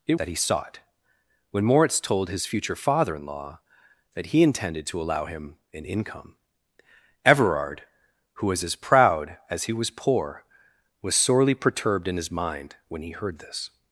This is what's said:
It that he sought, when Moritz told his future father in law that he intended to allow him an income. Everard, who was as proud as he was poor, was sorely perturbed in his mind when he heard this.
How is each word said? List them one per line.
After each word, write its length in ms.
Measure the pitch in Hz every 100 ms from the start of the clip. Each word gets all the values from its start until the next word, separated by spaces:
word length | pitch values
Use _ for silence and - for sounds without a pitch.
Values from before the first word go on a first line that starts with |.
| -
It 80 | 160
that 100 | 87
he 80 |
sought, 440 | 82 - 80 - - _ _ _ _ _ _ _
when 140 | 101
Moritz 340 | 107 143 160 -
told 300 | - 98 92
his 160 | 95
future 300 | - 107 -
father 400 | 95 - 147 127
in 100 | 76
law 340 | 73 73 71 76 _ _ _ _ _
that 120 | - 82
he 160 | 151
intended 440 | 165 123 95 78 73
to 140 | 90
allow 240 | 80 78
him 320 | 76 80 73 76 _
an 120 | 78
income. 520 | 85 98 107 - - _ _ _ _ _ _ _ _ _
Everard, 580 | - 143 107 76 71 73 - _ _ _ _
who 120 | - 101
was 160 | 90
as 120 | 85
proud 640 | - - 135 117 80 73 90 _
as 160 | 85
he 80 | -
was 180 | 113 113
poor, 540 | - - 120 73 73 _ _ _ _ _ _
was 140 | 95
sorely 400 | - - 127 135
perturbed 520 | 135 131 - 113 98 90
in 100 | 90
his 140 | 80
mind 460 | 85 85 73 71 - _
when 140 | 82
he 100 | 80
heard 280 | - 101 80
this. 300 | - - - _ _